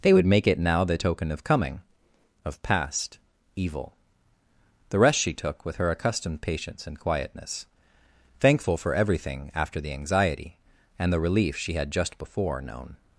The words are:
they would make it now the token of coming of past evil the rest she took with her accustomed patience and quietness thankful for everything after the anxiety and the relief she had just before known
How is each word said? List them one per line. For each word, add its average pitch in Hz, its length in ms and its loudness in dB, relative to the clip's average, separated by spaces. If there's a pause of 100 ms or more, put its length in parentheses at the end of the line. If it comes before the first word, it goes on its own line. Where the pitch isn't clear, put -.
they 98 120 6
would 92 120 8
make 101 220 6
it 95 120 4
now 85 240 4
the 85 140 2
token 82 340 -2
of 76 140 -6
coming 76 380 0 (600)
of - 180 -8
past - 560 -2 (380)
evil 78 400 -6 (960)
the 98 80 0
rest 135 200 6
she 80 160 -2
took - 320 -6
with 82 100 -6
her 87 140 0
accustomed 82 520 -4
patience - 440 -6
and 76 120 -12
quietness - 680 -6 (760)
thankful 135 380 4
for 76 160 -2
everything 76 600 -2
after 78 260 -4
the 73 120 -6
anxiety 78 680 -2 (400)
and 90 140 0
the 82 80 2
relief 87 360 2
she - 180 -6
had 73 160 -2
just - 280 -4
before 85 420 -4
known 65 360 -12 (220)